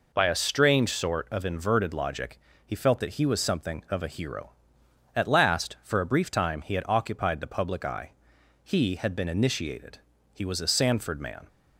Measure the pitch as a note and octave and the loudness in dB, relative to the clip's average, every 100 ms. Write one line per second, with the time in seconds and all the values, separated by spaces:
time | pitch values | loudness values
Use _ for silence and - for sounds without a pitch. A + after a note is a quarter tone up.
0 | _ - F#2 E2 - - C#3+ C#3 A2+ - | _ 2 2 2 -2 4 6 6 2 0
1 | F2 E2+ - G#2 F#2 E2+ F#2 A2+ F2+ D#2 | 0 -2 -2 -4 -4 -2 2 2 2 -2
2 | C#2 C2+ B1 - _ _ _ G#2+ C3+ A#2+ | -4 -4 -10 -12 _ _ _ 0 2 2
3 | E2 F#2 D3 G#2+ - F2 E2+ E2 - F#2+ | -2 -2 0 2 0 -2 -4 -8 -4 -4
4 | E2 - D#2 G1+ - _ _ _ _ _ | -4 -6 -8 -8 -12 _ _ _ _ _
5 | _ - G#2 D#3 A#2 E2+ - - - G#2 | _ -2 2 4 4 2 -2 -10 -2 0
6 | F2 C#3+ F#3 - E2+ D#2 - F#2+ - A2 | 2 0 2 0 0 -2 -2 -4 2 0
7 | - G#2+ F#2+ D#2 - - F#2 F2+ D2 A1+ | 0 -2 -2 -2 -4 -4 -2 -2 -4 -8
8 | - _ _ _ _ _ - F#3+ G#2+ F2+ | -12 _ _ _ _ _ -2 2 2 0
9 | A2 F2+ F2 F2 B2 - D#2 B1 - - | -2 -2 -2 2 2 0 -6 -8 -14 -20
10 | _ _ _ - F#2+ F2 E2+ - B2+ A#2 | _ _ _ -8 -4 -2 -2 2 4 2
11 | - D2+ C2 G1+ - _ _ | -2 -6 -8 -12 -18 _ _